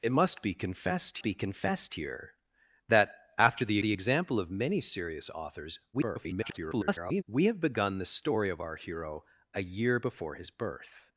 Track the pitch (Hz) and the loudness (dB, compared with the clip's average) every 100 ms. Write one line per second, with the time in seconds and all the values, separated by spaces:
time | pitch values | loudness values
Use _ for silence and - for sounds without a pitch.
0 | 113 131 180 - 104 90 95 92 92 90 | 4 4 4 2 -4 -2 -4 -2 -2 0
1 | - - 113 95 98 - 196 196 - - | -2 -2 -4 -2 -4 -2 -2 -2 -4 -6
2 | 71 64 - _ _ _ _ _ - 110 | -6 -8 -12 _ _ _ _ _ 6 6
3 | 101 - _ - 113 - 107 104 104 101 | 6 0 _ 6 6 6 2 2 2 2
4 | 98 143 185 117 85 95 131 196 - - | 2 2 2 -2 0 -2 0 0 -2 -4
5 | 85 78 - 80 76 - 76 - _ 123 | -4 -6 -8 -8 -10 -10 -12 -12 _ -2
6 | 120 - 80 92 - - 80 110 101 196 | -2 -2 -4 -4 -4 -4 -2 -2 0 -2
7 | 87 196 - 117 202 214 160 110 101 95 | 0 -2 0 2 2 2 0 2 0 0
8 | 90 - - 110 101 82 85 80 - 82 | -2 -2 0 0 0 -2 -6 -8 -6 -6
9 | 78 76 _ _ _ 101 90 95 120 123 | -6 -8 _ _ _ -8 -6 -2 2 2
10 | 127 - 80 76 90 - 110 64 - - | 0 -4 -8 -8 -12 -6 -6 -6 -16 -20
11 | - | -20